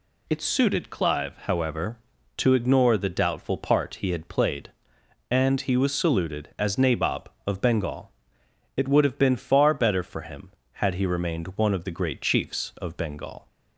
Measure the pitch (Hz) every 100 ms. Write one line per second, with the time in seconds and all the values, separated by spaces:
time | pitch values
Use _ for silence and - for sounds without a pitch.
0 | _ _ _ 156 - - 240 185 - -
1 | 87 76 71 - - 87 80 76 95 120
2 | _ _ _ - 135 131 120 135 123 107
3 | 95 82 87 82 - 92 - 107 73 -
4 | 95 85 - - 104 71 - _ _ _
5 | _ _ _ 127 135 135 - 123 139 -
6 | 170 113 82 73 76 - 104 101 131 107
7 | 85 69 - _ - 98 120 110 90 73
8 | - _ _ _ _ _ _ - 131 143
9 | 143 - 135 123 - 139 147 147 113 95
10 | 87 82 78 71 - _ _ - 101 92
11 | 95 87 87 82 85 95 107 95 87 82
12 | 85 - - 117 76 - - - 87 80
13 | 80 73 76 - _ _ _